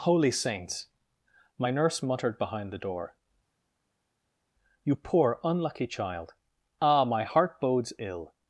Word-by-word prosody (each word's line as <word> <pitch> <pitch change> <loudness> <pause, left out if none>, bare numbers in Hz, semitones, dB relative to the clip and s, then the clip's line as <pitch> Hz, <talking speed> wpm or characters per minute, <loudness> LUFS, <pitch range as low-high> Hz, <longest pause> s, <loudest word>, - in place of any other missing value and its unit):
"Holy 170 -6 +5
Saints!" 105 -8 -3 0.7
my 125 - +1
nurse 165 +5 +2
muttered 130 -4 -1
behind 105 -2 -5
the 100 - -9
door. 90 -3 -6 1.7
"You 140 -1 +2
poor, 160 -7 +3
unlucky 160 -6 -1
child! 85 -7 -6 0.5
Ah, 145 -3 +7
my 115 -2 0
heart 165 +6 +3
bodes 125 -3 +1
ill!" 85 -5 -9
125 Hz, 120 wpm, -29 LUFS, 105-150 Hz, 1.7 s, Ah